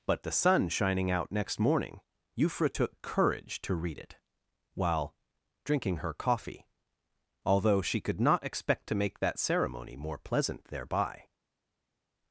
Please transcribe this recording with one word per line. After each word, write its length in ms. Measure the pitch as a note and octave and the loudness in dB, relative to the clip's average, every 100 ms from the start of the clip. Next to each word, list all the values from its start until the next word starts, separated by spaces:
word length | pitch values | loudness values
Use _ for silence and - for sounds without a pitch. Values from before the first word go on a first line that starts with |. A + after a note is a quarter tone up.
But 180 | - E2+ | 0 0
the 80 | - | 0
sun 380 | - F3+ F#3 F2+ | 2 4 4 2
shining 420 | - G2 F#2+ F#2 | 2 2 2 2
out 200 | F2+ - | 0 0
next 280 | G#2 G#2 - | -2 -2 0
morning, 420 | A2 D#3 G#1+ - _ _ _ - | 2 2 -2 -10 _ _ _ -2
Euphra 360 | D#3+ - D#3 | -2 2 -2
took 300 | - B2 _ | 0 -2 _
courage 600 | - - D3+ A#1+ - - | -4 2 2 0 -8 -10
to 120 | - | -4
read 240 | F2 E2+ D2+ | -2 -2 -6
it, 180 | - - _ _ _ _ _ | -14 -20 _ _ _ _ _
while 420 | - F2+ D#2+ D2 _ _ _ _ _ | -2 0 0 -2 _ _ _ _ _
drinking 320 | - D3 G2+ E2+ | -2 0 0 0
her 160 | E2+ | -2
coffee, 540 | D#2 B2 A#2+ - G#1 - _ _ _ _ _ _ _ | -2 0 0 -2 -12 -18 _ _ _ _ _ _ _
although 360 | G2 G2 G#2 G2+ | 2 4 4 2
she 200 | F2+ A2 | 2 -2
could 200 | - F2+ | -2 2
not 240 | C3 E3+ | 2 2
expect 420 | C3+ - - B2+ - | -2 -6 -2 -2 0
to 80 | |
make 240 | G#2 G2+ - | 0 0 0
that 200 | F#2 - | -4 -2
ceremony 580 | - F3 F2+ B1 A1+ B1+ | -2 0 0 -4 -10 -8
more 200 | D#2 D2+ | -6 -6
pleasant 500 | - B2+ C#3 C#2+ | -2 0 0 -6
thereby. 640 | - C#2+ B1+ F#2+ F#2+ - - _ _ _ _ _ _ _ _ _ _ | -8 -10 -2 -2 -2 -4 -20 _ _ _ _ _ _ _ _ _ _